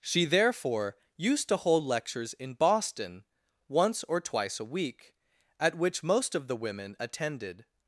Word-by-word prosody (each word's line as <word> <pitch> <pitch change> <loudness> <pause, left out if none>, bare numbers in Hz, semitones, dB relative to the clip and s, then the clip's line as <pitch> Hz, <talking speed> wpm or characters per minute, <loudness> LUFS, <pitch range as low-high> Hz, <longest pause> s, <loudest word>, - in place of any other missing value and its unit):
She 175 0 +3
therefore 145 - +2 0.2
used 280 - +1
to 200 - +4
hold 165 -3 +4
lectures 120 -2 -3
in 130 -1 -11
Boston, 140 - +1 0.4
once 185 +10 +2
or 170 - 0
twice 100 - -3
a - - -7
week, 140 - -6 0.5
at 165 +1 +3
which 175 0 0
most 195 +11 +2
of 160 -7 -3
the 130 - -2
women 100 -3 -8
attended. 125 - -6
155 Hz, 150 wpm, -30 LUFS, 115-180 Hz, 0.5 s, to